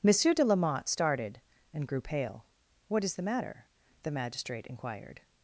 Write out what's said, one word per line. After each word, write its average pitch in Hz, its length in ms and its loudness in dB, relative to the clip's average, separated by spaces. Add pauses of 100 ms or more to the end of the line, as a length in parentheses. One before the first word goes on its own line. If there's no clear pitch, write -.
Monsieur 208 300 6
de 320 100 4
Lamotte 180 460 2
started, 131 540 0 (320)
and 147 120 -4
grew 135 140 -2
pale. 120 460 -4 (420)
"What 208 160 0
is 185 120 -4
the 180 60 -6
matter?" 220 460 -6 (340)
the 156 100 -4
magistrate 123 540 -6
inquired. 113 540 -10 (240)